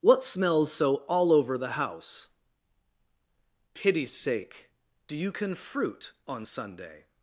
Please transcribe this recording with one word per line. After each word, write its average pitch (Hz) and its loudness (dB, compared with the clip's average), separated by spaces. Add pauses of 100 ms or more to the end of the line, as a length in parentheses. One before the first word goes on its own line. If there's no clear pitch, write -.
What 254 8
smells 165 2
so 143 2
all 180 2
over 131 4
the 127 -4
house? 107 -6 (1500)
Pity's 160 0
sake! - -4 (360)
Do 151 -10
you 180 -4
can 190 -6
fruit - -6 (120)
on 117 -8
Sunday? 90 -10 (140)